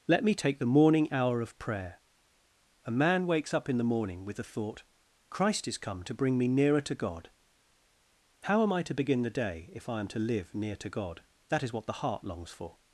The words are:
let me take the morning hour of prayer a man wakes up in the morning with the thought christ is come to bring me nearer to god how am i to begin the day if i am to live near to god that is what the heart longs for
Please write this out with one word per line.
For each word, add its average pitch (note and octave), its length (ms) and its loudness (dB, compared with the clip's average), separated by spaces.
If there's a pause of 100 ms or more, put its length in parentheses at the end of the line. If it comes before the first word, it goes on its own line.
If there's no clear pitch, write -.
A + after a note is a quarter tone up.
let E3 160 4
me G#3+ 100 4
take C#3 240 0
the C3 80 -2
morning D#3 480 6
hour B2+ 280 2
of - 180 -8
prayer F#2+ 420 -6 (840)
a - 60 -6
man F3 360 2
wakes D#3+ 260 0
up D3+ 160 -2
in B2 80 0
the A#2+ 60 2
morning G#2+ 420 0
with G#2 140 -8
the A#2+ 80 -8
thought A2+ 380 -8 (460)
christ - 380 -2
is A2 100 -6
come F2+ 260 -8
to - 100 -10
bring C3 240 0
me B2 100 2
nearer C#3+ 340 4
to C#3+ 140 -6
god F2 340 -6 (1120)
how G#3+ 200 2
am G#3 80 2
i F3+ 120 0
to D#3+ 100 -4
begin C3 300 2
the A#2 60 0
day F#2 440 -4
if - 160 -12
i A2+ 100 -4
am G2+ 100 -4
to A#2 100 -6
live A2 360 -2
near G#2+ 220 -4
to G#2 120 -10
god F#2 320 -8 (280)
that D3+ 140 -2
is A#2 100 -4
what A2+ 120 -6
the A2+ 140 -6
heart A#2+ 240 -4
longs E2+ 280 -10
for - 280 -14 (140)